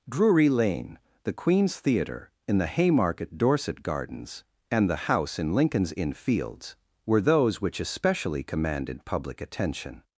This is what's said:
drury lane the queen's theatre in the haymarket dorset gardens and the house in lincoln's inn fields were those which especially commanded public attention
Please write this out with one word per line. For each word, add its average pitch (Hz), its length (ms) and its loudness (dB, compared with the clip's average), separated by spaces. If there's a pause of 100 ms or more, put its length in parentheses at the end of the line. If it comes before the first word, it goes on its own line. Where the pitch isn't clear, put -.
drury 160 400 4
lane 92 480 0 (260)
the 104 80 -2
queen's 185 480 2
theatre 82 520 -2 (160)
in 101 100 2
the 90 80 4
haymarket 104 720 0
dorset 117 460 0
gardens 64 600 -8 (280)
and 107 180 4
the 78 180 -2
house 87 300 0
in 80 160 -2
lincoln's 110 400 0
inn 76 200 -4
fields - 640 -4 (300)
were 110 160 4
those 131 400 2
which 92 180 -4
especially 90 640 -2
commanded 71 640 -4
public 69 360 -6
attention 69 600 -6 (180)